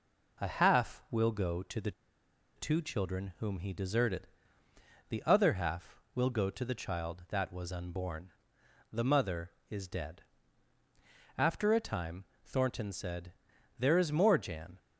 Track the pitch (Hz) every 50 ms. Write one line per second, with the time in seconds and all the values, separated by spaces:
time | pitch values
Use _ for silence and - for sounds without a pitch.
0 | _ _ _ _ _ _ _ - 104 92 - - 170 196 170 127 120 - - -
1 | - _ 120 113 113 117 110 104 95 87 85 90 92 _ - 113 95 104 - _
2 | _ _ _ _ _ _ _ _ _ _ _ _ - - 151 170 156 - - 110
3 | 95 87 95 92 98 98 - - 113 104 98 87 87 98 90 90 98 92 98 117
4 | 123 113 95 - - - _ _ _ _ _ _ _ _ _ - - - - -
5 | _ _ 113 107 - 143 180 208 208 165 98 90 92 80 82 85 - - - -
6 | _ _ _ 123 123 131 120 113 98 95 - - 123 117 123 - - - 92 85
7 | 82 82 85 87 87 - - 98 95 - 90 90 90 85 90 87 87 90 87 92
8 | 90 90 80 78 90 92 _ _ _ _ _ _ _ - _ - _ _ - 110
9 | 117 131 147 143 117 92 87 85 82 - _ _ _ _ 107 101 95 92 - 87
10 | 76 76 82 - - _ _ _ _ _ _ _ _ _ _ _ _ _ _ _
11 | _ - - - - - - - 131 160 - - - 208 220 226 220 - 110 90
12 | 85 82 85 95 101 _ _ _ _ - - 131 131 127 - - 107 101 95 -
13 | - 90 87 87 87 90 - _ _ _ _ _ _ _ _ - 120 135 165 180
14 | 180 151 147 156 190 220 190 131 - - 85 78 80 - 95 - _ _ _